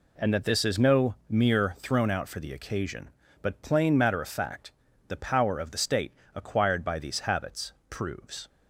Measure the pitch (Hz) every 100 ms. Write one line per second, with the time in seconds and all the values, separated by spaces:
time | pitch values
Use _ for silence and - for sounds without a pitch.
0 | _ - 110 104 101 117 110 98 131 135
1 | 127 - _ 110 120 110 98 90 - 127
2 | 110 95 - 90 76 67 - 101 98 55
3 | 50 _ _ _ 101 - - 151 160 143
4 | 120 92 78 - 71 - - _ _ _
5 | _ 92 - 131 113 80 82 - - 120
6 | 78 _ _ 98 - 113 101 90 85 82
7 | 73 - - 92 - - - _ _ -
8 | 90 - - - - _